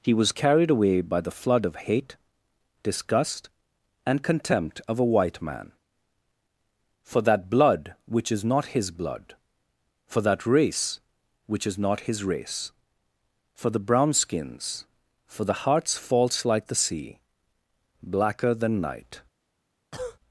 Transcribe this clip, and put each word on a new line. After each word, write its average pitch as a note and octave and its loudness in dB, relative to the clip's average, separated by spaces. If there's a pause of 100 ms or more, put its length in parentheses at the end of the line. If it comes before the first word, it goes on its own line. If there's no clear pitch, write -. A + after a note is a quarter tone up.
He B2 2
was A2 4
carried D#3 2
away G2 4
by F2 -2
the F2 -8
flood B2 0
of E2+ -4
hate, - -4 (680)
disgust, - -2 (580)
and C#3 0
contempt A#2 -2
of A2+ -2
a B2+ 4
white G#2 2
man A#1 -10 (1300)
for - 0
that G#2 2
blood A#2 4 (100)
which A2+ -2
is G#2+ -2
not C3 0
his G2 -2
blood, D#2+ -8 (720)
for - -2
that G2+ 0
race B2 0 (480)
which G#2+ -2
is G2 -2
not G2+ 0
his G#2+ -4
race; - -6 (840)
for A#2+ -2
the A2 -2
brown A#2+ 2
skins; - -6 (420)
for - -6
the G2+ -2
hearts D3+ 0
false - 0
like A2 0
the - -4
sea, C#2+ -6 (840)
blacker G#2+ 0
than A2 0
night. C2+ -8 (1080)